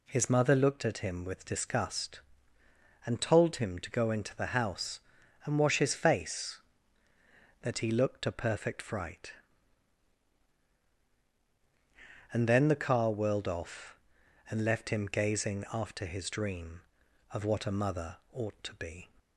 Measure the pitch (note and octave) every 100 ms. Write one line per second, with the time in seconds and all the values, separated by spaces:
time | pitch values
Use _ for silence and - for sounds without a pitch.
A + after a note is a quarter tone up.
0 | - B2+ - B2 B2+ C3+ C#3 C3+ A2+ -
1 | G2 F2+ F2+ F#2 - - - B2 F#2+ -
2 | - - _ - _ _ - _ - _
3 | - A#2+ - E3 E3+ - G#2 F2+ - -
4 | A2+ A2 G2+ - G2+ B2 A2 E2+ - -
5 | _ - - _ - D3 D3 - C#3+ -
6 | E3 A2+ E2 - - - _ _ _ _
7 | _ _ _ - - _ A#2+ - A2+ A2+
8 | C3 - - - A#2 G#2 - - - G#2+
9 | E2 - - - _ _ _ _ _ _
10 | _ _ _ _ _ _ _ _ _ _
11 | _ _ _ _ _ _ _ _ _ -
12 | - - - A#2 A2+ A#2+ D3+ D3 - B2
13 | A2+ G#2 G#2+ G#2 G2 F2 F2 - - -
14 | _ _ _ _ - A2 A2 A2+ - A2
15 | G2+ - G#2 G#2+ A2 G2+ G2+ A2+ G#2 -
16 | F#2 F#2 F2 - G#2 F2+ E2 E2+ _ _
17 | _ _ _ A2 G#2 G#2+ - G2 G2+ F2+
18 | E2 - _ C3+ G#2+ - - G#2 E2+ F2
19 | - _ _